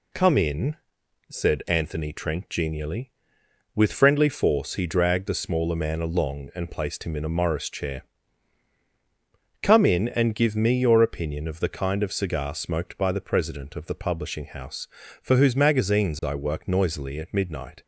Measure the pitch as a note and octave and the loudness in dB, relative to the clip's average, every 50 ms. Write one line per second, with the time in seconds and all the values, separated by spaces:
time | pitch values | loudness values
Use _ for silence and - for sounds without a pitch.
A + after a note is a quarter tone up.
0 | _ _ _ - F#3 F#3 D3+ G#2+ E2+ D2+ C#2+ D2 G2 D3+ D3+ _ _ _ _ _ | _ _ _ 2 2 4 4 4 2 2 0 0 -2 -4 -4 _ _ _ _ _
1 | _ _ _ _ _ _ - - - E2+ D#2 C#2+ - - F2 E2 D#2+ - - D#2+ | _ _ _ _ _ _ -10 0 2 2 2 2 0 0 0 0 0 -2 -4 -4
2 | D#2 D2+ D2 - - D#2+ D#2 F2+ - _ - - E2 D#2 D#2 D#2 D2+ D2 E2+ A2 | -4 -4 -6 -6 -4 -4 -4 -4 -6 _ -4 -2 -2 -2 -2 -4 -4 -6 -6 -6
3 | C3+ _ _ _ _ _ _ _ _ _ _ _ _ _ _ G#2+ G#2+ G2+ - - | -8 _ _ _ _ _ _ _ _ _ _ _ _ _ _ 2 2 2 4 6
4 | C3+ C#3 D3 C#3+ D3+ D3 - - - E2+ D2 C#2 C#2 - - - F2+ D#2+ - F2+ | 6 6 6 4 2 2 2 2 2 2 2 0 -2 -6 -4 -4 -4 0 2 2
5 | F2 F2 F2+ F#2 F#2+ G2+ F#2 - - - F2 E2 E2 E2 E2 E2 D#2 D#2 D#2 D#2+ | 4 4 2 0 -2 -4 -6 -6 -4 -2 -2 -2 0 0 -2 -2 -2 -2 -2 -2
6 | E2 E2 E2 F2+ D#2 C2+ C#2+ C#2+ C#2 - _ F2 F2 - - - D#2 D2 - - | -2 -2 0 0 0 0 -4 -8 -10 -10 _ -8 -8 -6 -6 -6 -6 -6 -6 -6
7 | - E2+ D#2 D2+ D2+ D#2 E2 E2+ F2 E2+ D#2+ C#2+ - - - - D2 C#2+ C2+ C2 | -6 -6 -4 -4 -4 -2 -2 0 0 0 0 -2 -4 -8 -8 -8 -8 -6 -8 -8
8 | - _ _ _ _ _ _ _ _ _ _ _ _ _ _ _ _ _ _ _ | -12 _ _ _ _ _ _ _ _ _ _ _ _ _ _ _ _ _ _ _
9 | _ _ _ _ _ _ _ _ _ _ _ _ - - G#3+ A#3 F#3 A2+ F2+ F2 | _ _ _ _ _ _ _ _ _ _ _ _ 4 6 6 6 8 6 4 4
10 | G2+ A#2+ - A#2+ A#2 A#2 A2 - A#2 A2 G#2+ G#2+ A2 A#2 B2+ B2+ B2+ A#2+ A2+ A2+ | 2 0 0 2 0 0 2 2 0 2 2 2 2 2 2 4 4 6 6 6
11 | A2+ - - - E2+ D2+ D2 D2 D2+ D#2+ D2+ - F2 E2 - - G2 F#2+ G2 G2+ | 6 4 2 -6 -4 -4 -4 -4 -4 -6 -4 -2 -4 -4 -2 -2 -2 0 0 0
12 | G#2 F#2 - - G2 F2 E2+ D2+ C#2+ C#2+ D2 - - - D#2+ E2 - _ - - | -2 -2 -2 -4 -4 -2 -2 -4 -4 -4 -6 -8 -6 -4 -4 -4 -4 _ -4 -2
13 | G2 F#2 F#2 G2 - - G2+ F#2 D#2+ D#2 C#2 C#2+ C#2 C#2 - D#2+ - - F2+ _ | -2 0 0 -2 -4 0 0 0 0 -2 -8 -10 -10 -8 -10 -10 -6 -6 -8 _
14 | - F#2 F2 D#2+ D#2 - - D2+ C#2+ - - C2+ C2 C2 - - - _ - - | -2 -4 -2 -2 -4 -8 -8 -10 -10 -10 -10 -12 -12 -10 -12 -12 -14 _ -18 -20
15 | - - - _ _ - C3 B2 C#3+ C3+ A#2 C3 C#3+ D3+ D3+ C3+ G2 F#2 G2+ G#2 | -20 -20 -20 _ _ 2 4 4 4 4 4 4 2 4 4 2 2 2 2 2
16 | G#2 F2 D2+ D2 - C#2+ C#2+ C#2+ C#2+ D2 D#2 D#2 - - F2+ F#2+ G2 E2+ D2+ E2 | 2 0 -2 -4 -4 -4 -4 -2 -2 -4 -4 -4 -2 0 2 2 2 0 -2 -6
17 | C#2 C2+ C#2 D2+ D#2 - - G2+ F#2+ F2+ E2 C2 C2 B1 - - _ | -8 -6 -6 -8 -8 -4 -2 -2 -2 -2 -4 -8 -10 -12 -14 -20 _